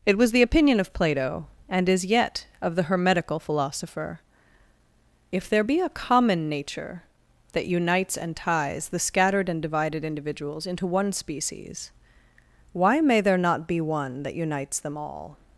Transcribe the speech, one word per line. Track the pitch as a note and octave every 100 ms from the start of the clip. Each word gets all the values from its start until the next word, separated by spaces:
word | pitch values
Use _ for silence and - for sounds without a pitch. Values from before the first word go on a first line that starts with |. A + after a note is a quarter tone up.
It | - G3+
was | A#3+
the | B3
opinion | A#3+ D#4+ D4 A3
of | F#3
Plato, | - E3 C#3 C3 E3 D3+ _ -
and | F#3 F#3
is | F#3
yet | F#3 A#3 - - - _
of | F3+
the | E3+
hermetical | D#3 F#3 F3+ F3 - D#3+
philosopher. | - D3+ C#3 - E3 - D#3 E3 _ _ _ _ _ _ _ _ _ _ _
If | F#3 -
there | G#3+
be | G#3+ D#4
a | F4+
common | - - B3 A#3+ F3 D#3
nature, | D3 C#3+ - - F3 _ _ _ _ _
that | - -
unites | F3 F3 F3+ F#3+ -
and | E3 D#3+
ties | - E3 C#3+ - -
the | F3
scattered | - G3 F#3+ G3 F#3
and | E3
divided | D3+ D#3 D#3 D#3
individuals | D#3 D3+ D3 D3 C#3+ D#3 F3+
into | F3+ F#3
one | F#3 G3+
species, | F#3 - C#3+ - - - - - _ _ _ _ _ _ _ _
why | F3+ F#3 C#4+
may | D4+ A3+
there | G3+ F#3
not | F3 C#3+ D#3+
be | E3+
one | D#3 D#3 C3+ B2+
that | C#3
unites | - D#3+ D3 C#3 -
them | D3+ D3+
all? | D3 D3 D#3 C#3+ _